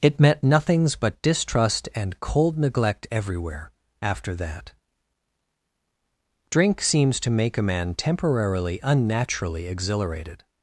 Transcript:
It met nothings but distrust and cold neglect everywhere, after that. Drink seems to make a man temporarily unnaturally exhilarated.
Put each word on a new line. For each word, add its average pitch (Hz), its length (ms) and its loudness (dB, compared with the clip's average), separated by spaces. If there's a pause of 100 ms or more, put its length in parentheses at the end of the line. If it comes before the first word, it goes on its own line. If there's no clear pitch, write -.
It 147 180 4
met 147 240 6
nothings 156 520 2
but - 260 -2
distrust - 720 0
and 98 260 -6
cold 156 380 0
neglect 123 540 0
everywhere, 87 600 -6 (300)
after 101 340 -4
that. 82 360 -8 (1800)
Drink 196 320 2
seems 139 380 2
to - 100 -2
make 113 280 0
a - 40 0
man 90 320 -2
temporarily 101 920 0
unnaturally 110 840 0
exhilarated. 92 760 -4 (180)